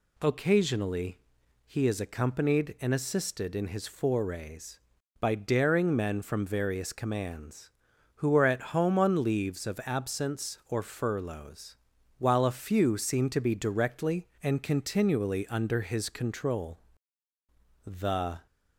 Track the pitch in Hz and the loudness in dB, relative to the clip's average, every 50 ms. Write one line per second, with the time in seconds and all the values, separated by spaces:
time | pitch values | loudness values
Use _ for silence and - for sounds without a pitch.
0 | _ _ _ _ - 151 143 - - 165 202 208 185 139 127 107 101 92 90 87 | _ _ _ _ 0 0 0 2 2 4 6 6 6 2 0 0 0 -2 -2 -2
1 | 90 90 90 _ _ _ _ _ _ _ _ _ _ _ - 143 135 123 104 98 | -4 -4 -8 _ _ _ _ _ _ _ _ _ _ _ -2 2 2 2 2 0
2 | 101 - - - 123 127 127 - 147 147 147 151 151 147 - - 131 123 131 131 | -4 -6 -2 0 0 0 0 0 2 4 4 2 2 -2 -8 -4 -2 0 0 0
3 | 131 - - 190 - - - - 101 90 87 101 101 92 104 107 - - - - | -2 -2 -2 -2 -2 -4 -4 -4 -4 -2 -2 -2 -4 -2 -4 -6 -8 -8 -6 -2
4 | - 135 127 117 107 92 87 85 78 78 80 85 - - - _ _ _ _ _ | 0 0 2 2 0 -2 -4 -6 -8 -12 -14 -14 -16 -16 -18 _ _ _ _ _
5 | _ _ _ _ - 113 110 104 101 - 127 123 139 151 160 170 180 180 156 117 | _ _ _ _ 0 0 0 0 0 2 2 4 4 4 4 2 2 2 2 2
6 | 107 104 101 101 101 - 117 104 101 95 104 101 101 98 92 92 90 - - - | 2 0 -2 -2 -2 -2 -2 -2 0 0 0 0 0 0 -2 -4 -6 -8 -8 -6
7 | - 110 107 104 98 87 85 80 76 76 - - - - _ _ _ _ _ _ | -6 -4 -2 -4 -4 -6 -6 -10 -12 -16 -16 -18 -20 -20 _ _ _ _ _ _
8 | _ _ _ - - 147 147 147 139 131 127 127 - - - 165 170 180 190 190 | _ _ _ -4 0 4 6 6 6 6 4 0 -4 -2 0 2 2 4 4 4
9 | 190 196 185 165 120 113 110 104 98 95 90 - - 113 95 - - 131 127 135 | 4 4 4 4 2 2 2 2 0 -2 -4 -6 -6 -6 -6 -6 -4 -4 -4 -4
10 | 127 127 - - 147 139 147 139 - - - - _ _ 123 113 104 - - - | -4 -4 -4 -2 -2 -4 -2 -4 -8 -10 -10 -12 _ _ -4 -4 -4 -6 -8 -4
11 | 139 117 107 98 90 87 80 78 73 71 73 - - - - _ _ _ _ _ | -2 -2 -2 -2 -4 -6 -8 -10 -12 -14 -16 -16 -18 -18 -20 _ _ _ _ _
12 | _ _ _ _ 127 127 123 123 127 123 123 - - - 208 220 175 123 107 104 | _ _ _ _ 2 4 4 6 4 2 0 -2 -4 0 4 4 6 4 4 0
13 | - - - 127 127 135 - 143 120 120 110 98 - 110 101 110 117 123 - - | -2 -2 0 0 0 2 0 0 0 0 0 2 0 0 2 2 0 0 0 -2
14 | 156 160 165 175 170 _ _ _ - 143 139 135 - - 151 143 - - - 196 | -2 -2 -2 -2 -6 _ _ _ -2 0 0 0 0 0 0 0 0 0 0 2
15 | 208 202 156 113 101 98 95 95 101 - 120 113 113 107 117 120 104 - 120 113 | 4 4 2 2 0 0 0 -2 -2 -2 -2 -2 0 0 0 -2 -2 -2 -4 -4
16 | 101 - - - 123 117 107 - - 143 123 107 85 80 82 - - - - _ | -4 -6 -6 -4 -4 -4 -4 -2 -2 -2 -2 -2 -4 -6 -10 -14 -20 -20 -20 _
17 | _ _ _ _ _ _ _ _ _ _ _ _ _ _ _ _ _ 104 95 90 | _ _ _ _ _ _ _ _ _ _ _ _ _ _ _ _ _ -14 -10 -4
18 | 101 98 95 92 90 87 85 85 _ _ _ _ _ _ _ | -2 0 0 0 -2 -2 -6 -8 _ _ _ _ _ _ _